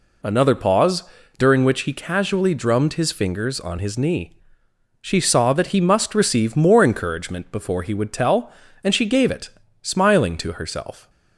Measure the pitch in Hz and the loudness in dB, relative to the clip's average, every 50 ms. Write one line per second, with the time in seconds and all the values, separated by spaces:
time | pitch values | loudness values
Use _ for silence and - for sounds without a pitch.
0 | _ _ _ _ - 107 101 120 139 139 123 - - 101 92 104 143 180 185 175 | _ _ _ _ -8 -2 0 2 4 4 2 2 2 2 4 4 2 2 0 -4
1 | - - - - - _ _ _ 123 135 135 131 131 131 135 - - 143 139 - | -10 -14 -20 -20 -20 _ _ _ 4 4 4 4 4 2 0 0 -4 -8 -8 -8
2 | - - 170 196 196 190 202 185 190 190 170 123 - 117 117 123 143 156 - - | -8 -4 -4 -4 -2 -2 -2 0 0 0 -2 0 0 0 2 2 0 0 0 -2
3 | 165 151 - - 104 92 90 98 110 127 131 - - 90 87 87 101 101 98 117 | -4 -4 -4 -4 -4 -4 -4 -4 -6 -6 -6 -8 -8 -8 -8 -6 -6 -6 -4 -2
4 | 131 160 180 110 82 - _ _ _ _ - _ _ _ _ _ _ _ _ _ | -2 -2 -2 -4 -6 -10 _ _ _ _ -20 _ _ _ _ _ _ _ _ _
5 | _ - - 185 - - - 139 120 123 139 160 175 - - 196 175 180 196 226 | _ -2 0 0 0 2 2 2 2 2 2 0 -2 0 0 0 2 2 2 0
6 | - - - 214 - - - 120 110 113 - 151 156 175 214 233 202 131 104 - | 0 -2 0 0 0 2 2 0 0 0 0 2 4 6 6 6 6 4 2 -2
7 | - 87 82 85 - - 90 90 90 - - - - - 90 90 85 110 104 98 | -4 -6 -6 -6 -8 -10 -10 -10 -10 -10 -10 -10 -6 -4 -4 -4 -4 -4 -4 -4
8 | 107 107 - - 127 127 175 233 233 - - - - - - _ - 190 202 - | -4 -6 -4 -2 0 0 0 0 -2 -6 -20 -20 -20 -20 -20 _ -2 -2 0 0
9 | 240 202 247 269 254 175 - - - - _ _ _ _ _ _ - - - 185 | 0 2 2 2 2 2 0 -4 -12 -20 _ _ _ _ _ _ -12 -6 -2 2
10 | 190 208 208 180 113 87 82 80 - 87 85 - 82 - - - - - - - | 4 4 6 4 4 2 -2 -6 -8 -8 -8 -8 -10 -8 -8 -10 -10 -10 -16 -18
11 | - _ _ _ _ _ _ | -20 _ _ _ _ _ _